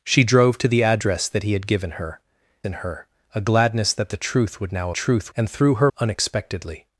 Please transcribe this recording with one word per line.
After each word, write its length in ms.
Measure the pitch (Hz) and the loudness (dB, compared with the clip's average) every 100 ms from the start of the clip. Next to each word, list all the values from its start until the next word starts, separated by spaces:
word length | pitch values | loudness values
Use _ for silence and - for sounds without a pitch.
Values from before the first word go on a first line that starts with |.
She 200 | - - | 2 2
drove 340 | 117 127 123 120 | 6 6 4 2
to 100 | 127 | 0
the 160 | 120 | 2
address 460 | 110 113 104 90 - | 2 2 0 -2 -4
that 140 | 107 | -4
he 100 | 101 | -2
had 140 | 98 104 | -4 0
given 240 | 101 90 | -2 -2
her, 280 | - 82 - _ _ _ _ | -8 -10 -12 _ _ _ _
in 80 | 101 | -8
her, 320 | 90 90 78 - _ _ | -6 -8 -10 -16 _ _
a 60 | 107 | -4
gladness 520 | 101 110 117 113 101 | 2 4 4 2 -2
that 160 | - 107 | -2 -6
the 80 | 101 | -6
truth 440 | - 131 110 - | -2 0 0 -4
would 120 | 95 | -6
now 180 | 92 90 | -4 -4
truth, 440 | 85 - 117 - | -4 0 0 -2
and 140 | - 110 | -4 -4
through 260 | - 143 | 2 2
her 160 | 117 139 - | 4 2 2
unexpectedly! 880 | 113 98 - 107 - 92 85 80 _ | -4 -2 -4 -4 -6 -10 -8 -12 _